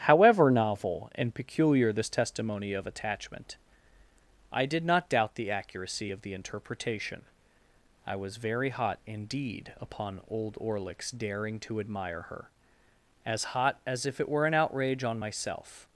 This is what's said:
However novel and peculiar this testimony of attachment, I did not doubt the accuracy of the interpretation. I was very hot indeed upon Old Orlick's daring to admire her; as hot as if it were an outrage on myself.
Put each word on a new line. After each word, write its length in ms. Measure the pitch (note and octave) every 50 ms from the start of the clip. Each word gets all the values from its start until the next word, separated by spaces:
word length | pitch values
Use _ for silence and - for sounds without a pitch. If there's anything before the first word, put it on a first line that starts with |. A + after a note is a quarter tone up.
| -
However 440 | - D3+ D#3+ G3+ A#3 A#3 F#3+ D#3 C3+
novel 640 | B2+ A#2 A2 G#2+ G#2 G2+ - F#2+ - - A2 - -
and 220 | - C3 A#2+ -
peculiar 580 | - B2+ - - - D#3+ D#3 C#3+ C3 A#2 A2 G#2
this 160 | A2 A2 -
testimony 640 | - - A#2 - - - A2+ A2 G#2 G2+ G2+ G2+ G2
of 140 | G2 F#2
attachment, 680 | - - - - G#2+ G#2 - - - - - - - - _ _ _ _ _ _ _ _ - - _ _ _ _ _ _ _ _ _
I 140 | - B2 C3+
did 180 | C#3 D#3 E3 E3
not 280 | E3+ F3 F3+ E3+ _
doubt 240 | C3+ A#2 A2 G#2+ _
the 160 | - A2+ G2
accuracy 600 | G#2 G2 F#2+ - - F#2+ F#2 - - - G#2+ G2+
of 120 | F#2+ G2
the 120 | - G2+ F#2+
interpretation. 880 | F#2 F#2+ - - G#2 _ - B2+ - - B2 A2+ G2+ - - F#2+ F2 - - _ _ _ _ _ _ _ _ _ _ _ _ _ _ _
I 80 | - G2
was 220 | G2 G2 G2 G#2+
very 320 | A2+ A#2 A2 A2+ A#2+ C3 C3+
hot 300 | A#2+ - A#2+ G#2 F2+ - _
indeed 680 | - A2 G#2 G#2 G#2+ B2+ C#3 C#3 A#2+ F#2+ - - - - -
upon 400 | - - - - G#2+ G2+ F#2+ F#2 - -
Old 280 | A2 A2 A2 G#2+ G2+
Orlick's 540 | - - A2+ G#2+ G2+ F#2+ F2+ E2 - - -
daring 480 | - A#2+ A2+ G#2 G2+ G#2 G#2+ G#2+ A2 A2
to 200 | - - A2+ G#2+
admire 460 | G2+ A2 G#2 G2 F#2 F2+ E2+ E2+ - -
her; 160 | - - - - _ _ _ _ _ _ _ _ _ _ _ _ _ _ _
as 180 | A#2 A2+ G#2+ -
hot 360 | - - B2+ B2+ C#3 - - _
as 200 | B2+ B2+ B2 B2+
if 160 | C#3+ C3 -
it 80 | D3+ -
were 160 | D3 D3 D3+
an 80 | D#3 D#3+
outrage 500 | D#3 D#3+ - - C3+ C3 C3 C3 C3 C3
on 160 | A#2 A2+
myself. 680 | A2+ G#2 G#2+ - - - G#2 E2+ - - - - - - _ _